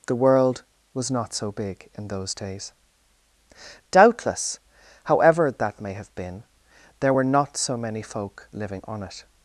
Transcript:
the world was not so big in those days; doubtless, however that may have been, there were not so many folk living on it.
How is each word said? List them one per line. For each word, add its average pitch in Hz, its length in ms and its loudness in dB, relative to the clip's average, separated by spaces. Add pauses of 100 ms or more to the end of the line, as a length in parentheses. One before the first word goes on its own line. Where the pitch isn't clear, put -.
the 131 80 0
world 131 480 4 (300)
was 127 160 -6
not 120 240 -4
so 104 180 -6
big 101 460 -8
in 104 100 -10
those 98 280 -8
days; 98 380 -12 (1160)
doubtless, - 680 4 (460)
however 156 460 4
that 110 300 -6
may 101 120 -8
have 98 220 -14
been, 92 280 -10 (560)
there 135 140 2
were 135 120 2
not 135 340 0
so 123 200 -4
many 110 240 -6
folk - 520 -10
living 101 320 -8
on 107 180 -10
it. - 220 -16 (180)